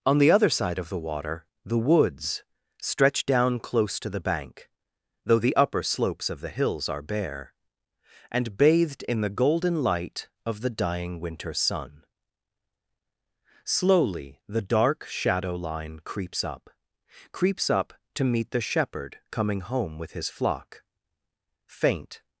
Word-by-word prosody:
On 140 +2 +5
the 145 +2 +8
other 210 +3 +7
side 90 +1 0
of 85 -3 -7
the 95 - -4
water 80 0 -5 0.2
the 115 - -1
woods 115 - +3 0.4
stretch 135 0 +3
down 125 -2 +3
close 110 -3 0
to 105 - -6
the 100 -3 -6
bank, 75 -9 -4 0.6
though 115 - +6
the 120 +5 +2
upper 140 - +3
slopes - - 0
of - - -6
the - - -6
hills - - -1
are 75 - -4
bare, 75 -8 -5 0.8
and 120 -4 -2
bathed 155 -1 +5
in 115 -3 -1
the 105 -1 -2
golden 160 +5 +2
light 90 -6 -2
of 110 -2 -5
the 125 0 -1
dying 90 -4 -3
winter 85 -1 -7
sun. 75 +2 -1 1.6
Slowly 105 - +2
the 115 +2 -2
dark 115 +9 +2
shadow 90 -1 -1
line 80 -2 -7
creeps 95 -1 -4
up, - - -8 0.6
creeps 190 +1 +1
up - - +1 0.2
to - - 0
meet 120 -3 +1
the 125 - -1
shepherd 70 -9 -2
coming 105 -2 -1
home 95 -5 -4
with 80 - -9
his - - -3
flock. - - -4 0.9
Faint - - -2
105 Hz, 145 wpm, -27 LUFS, 85-130 Hz, 1.6 s, the